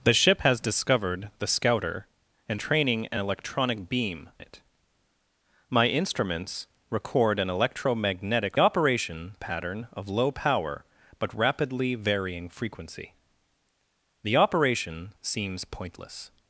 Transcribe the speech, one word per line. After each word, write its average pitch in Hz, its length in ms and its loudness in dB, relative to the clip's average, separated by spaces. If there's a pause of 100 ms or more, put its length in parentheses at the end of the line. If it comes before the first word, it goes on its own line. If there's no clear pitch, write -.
"The 123 100 6
ship - 280 4
has 127 180 4
discovered 104 760 0
the 101 100 -4
scouter 95 600 0 (420)
and 104 100 -2
training 123 520 0
an 101 120 -4
electronic 101 720 -2
beam 101 480 -4
it. - 240 -20 (1040)
My 120 200 4
instruments 104 800 -2 (240)
record 110 480 2
an 92 100 0
electromagnetic 104 1080 0
operation 120 800 0
pattern 92 540 -6
of 101 160 -8
low 120 220 2
power 90 540 -2 (340)
but - 160 -4
rapidly 127 600 0
varying 95 540 -2
frequency. - 680 -10 (1080)
The 107 140 2
operation 123 840 2
seems 98 440 -4
pointless." - 640 -12 (200)